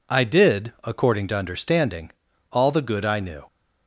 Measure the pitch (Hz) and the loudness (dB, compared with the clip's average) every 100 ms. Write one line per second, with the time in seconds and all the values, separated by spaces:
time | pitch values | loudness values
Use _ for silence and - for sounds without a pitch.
0 | _ 131 120 170 196 101 110 _ - 110 | _ -2 2 4 4 4 -6 _ -10 0
1 | 127 107 98 101 90 90 - 170 139 85 | 0 2 -2 -4 -4 -8 -2 0 0 -4
2 | 80 _ _ _ _ 123 135 151 117 104 | -14 _ _ _ _ 0 2 2 -2 -2
3 | 107 107 92 76 - _ _ _ | -2 -2 -6 -12 -18 _ _ _